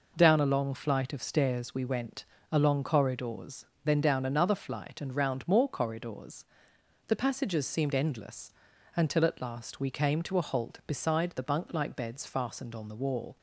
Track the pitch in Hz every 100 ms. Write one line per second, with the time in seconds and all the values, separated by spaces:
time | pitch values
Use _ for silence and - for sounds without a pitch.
0 | _ 156 170 156 143 139 139 135 - 135
1 | 131 135 - 156 135 123 120 135 127 123
2 | 117 - - - _ 156 147 143 131 151
3 | 135 123 123 104 98 - - _ 151 147
4 | 147 135 131 143 185 202 - 110 - -
5 | 139 131 139 131 165 202 269 - 117 113
6 | 117 104 - - - _ _ _ _ _
7 | - 220 269 262 220 170 135 - 147 131
8 | 151 120 98 - - _ _ _ - -
9 | 160 165 160 - 123 120 - - 139 -
10 | 147 156 165 185 160 127 117 - - 143
11 | - 156 175 - 127 147 - 165 147 -
12 | 117 123 - 135 123 - 120 113 107 107
13 | 135 127 - -